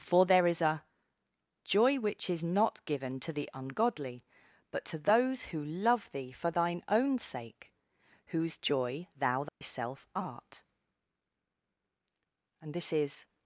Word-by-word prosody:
For 180 Hz, +1 st, +6 dB
there 185 Hz, -1 st, +6 dB
is 170 Hz, 0 st, +1 dB
a. 155 Hz, -1 st, +2 dB, 0.8 s
joy 250 Hz, +8 st, +4 dB
which 210 Hz, -4 st, -2 dB
is 170 Hz, -2 st, -1 dB
not 200 Hz, +6 st, +2 dB
given 130 Hz, -3 st, -3 dB
to 165 Hz, -, -4 dB
the 150 Hz, -2 st, -4 dB
ungodly, 135 Hz, -, -2 dB, 0.5 s
but -, -, -3 dB
to 160 Hz, -, -4 dB
those 240 Hz, +8 st, +3 dB
who 155 Hz, -2 st, -3 dB
love 200 Hz, +10 st, +1 dB
Thee 130 Hz, -2 st, -6 dB
for 170 Hz, +7 st, -2 dB
Thine 175 Hz, +1 st, 0 dB
own 255 Hz, +5 st, +3 dB
sake, 115 Hz, -, -6 dB, 0.6 s
whose 165 Hz, 0 st, -1 dB
joy 140 Hz, +4 st, -1 dB
Thou 135 Hz, -1 st, +1 dB
Thyself 135 Hz, -3 st, -5 dB
art. -, -, -7 dB, 2.0 s
And 155 Hz, -2 st, -10 dB
this 175 Hz, -1 st, -2 dB
is 150 Hz, -2 st, -1 dB
165 Hz, 135 wpm, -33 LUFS, 140-195 Hz, 2.0 s, For